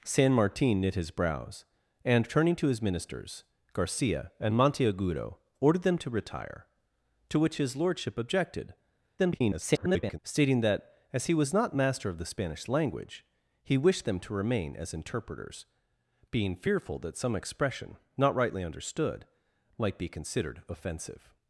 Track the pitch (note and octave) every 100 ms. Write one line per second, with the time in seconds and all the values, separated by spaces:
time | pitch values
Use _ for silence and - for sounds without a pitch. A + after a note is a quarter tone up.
0 | - - C3+ B2+ G2+ - C3+ G2 F#2+ F#2
1 | E2 - E2+ C#2 A1+ - _ _ _ _
2 | B2+ A#2+ A2+ D#3+ E3 E3+ D3+ A2+ A2 F2
3 | - A#1+ G1+ - _ _ _ - F2 -
4 | B2+ C#2+ - _ A2 A2+ C#3 - A#2+ F#2+
5 | F#2+ D2 A1 - _ _ C#3 F3+ F#3 F3
6 | C3+ A2 - C2 G1+ - - _ _ _
7 | _ _ _ D3+ D#3 - C#3 C3 F3 E3+
8 | - A2+ A#2 F#3 E3 - - - _ _
9 | _ _ F3+ E3 A2+ E2+ - D3+ F3+ F#3
10 | G2+ D#2 - - C#3 B2+ A2 F#2+ - _
11 | _ C3 - E3 C#3 F#3+ A#3+ C#3 C3+ B2+
12 | G#2 E2 E2+ - F2+ D2 - C#3 D3 C#2
13 | - - _ _ _ _ - C3+ E3 F3+
14 | - F#2 - G2+ G#2+ A#2+ D2+ C2 E2 E2
15 | - A#2 - B1 G1+ - - _ _ _
16 | _ _ _ A#2+ G2 F2 - G3 - C#2+
17 | E2 - B2 G2+ - - C#3 - F2+ F2
18 | _ - C#3 G#2 A#2 F#2+ F2 D2 - -
19 | C#3 A1+ - _ _ _ _ - G#2+ -
20 | F2 E2 D2 B2+ D#2 - - E2+ F#2+ D#2+
21 | - - _ _